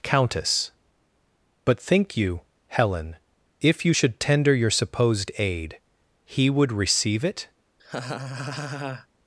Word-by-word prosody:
COUNTESS. 135 -4 +1 0.9
But 125 -2 +3
think 190 -5 +1
you, 90 -5 -1 0.3
Helen, 85 -9 -1 0.4
If 160 +4 +3
you 170 - +5
should 145 -7 +2
tender 145 0 +4
your 115 -3 +1
supposed 110 -2 +1
aid, 85 -6 -4 0.4
He 135 0 +1
would 140 -1 +2
receive 105 +1 +2
it? - - -5
115 Hz, 105 wpm, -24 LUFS, 100-140 Hz, 0.9 s, you